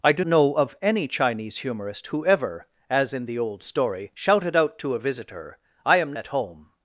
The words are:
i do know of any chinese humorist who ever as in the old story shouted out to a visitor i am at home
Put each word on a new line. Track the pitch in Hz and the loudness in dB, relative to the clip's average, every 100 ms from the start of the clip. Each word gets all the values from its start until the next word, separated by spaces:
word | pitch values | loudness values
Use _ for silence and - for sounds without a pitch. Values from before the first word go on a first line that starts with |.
i | 147 | 2
do | 151 165 | 2 4
know | 165 143 | 4 6
of | 143 135 - | 4 0 0
any | 196 220 151 | 0 0 -2
chinese | - 127 113 110 - | 0 0 0 -6 -6
humorist | 135 113 101 101 - | -6 -6 -6 -8 -6
who | 151 160 | -2 2
ever | 190 110 85 - _ _ | 2 0 -6 -16 _ _
as | 135 135 | 0 0
in | 135 120 | -4 -4
the | 117 | -4
old | 113 101 | -4 -2
story | - - 123 95 101 | -2 0 -2 -2 -10
shouted | - - 202 175 165 | -4 2 2 4 2
out | 151 - | 0 -2
to | 143 120 | -4 -2
a | |
visitor | 127 123 107 92 76 - _ _ 139 | -2 -4 -8 -12 -14 -16 _ _ 4
i | 180 | 4
am | 151 | 4
at | 135 - | -6 -4
home | 139 101 80 78 _ | -4 -4 -10 -20 _